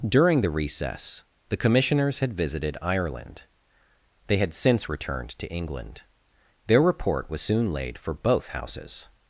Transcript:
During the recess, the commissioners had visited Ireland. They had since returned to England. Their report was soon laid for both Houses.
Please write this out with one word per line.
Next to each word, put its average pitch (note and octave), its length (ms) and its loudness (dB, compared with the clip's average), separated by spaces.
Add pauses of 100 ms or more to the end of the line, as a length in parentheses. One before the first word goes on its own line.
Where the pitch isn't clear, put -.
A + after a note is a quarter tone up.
During D3 340 4
the F#2+ 80 2
recess, D2 760 -2 (240)
the G2+ 80 -2
commissioners C3+ 600 2
had B2+ 140 0
visited D2+ 480 -2
Ireland. E2+ 640 -4 (800)
They G2+ 120 2
had F#2 160 0
since A#2+ 360 2
returned C#2+ 500 -6
to - 140 -8
England. C#2+ 520 -8 (640)
Their A#2 140 8
report F#2 480 0
was D#2 120 -4
soon G#2+ 340 0
laid C2 240 -4
for - 160 -6
both A#2 360 0
Houses. - 600 -6 (220)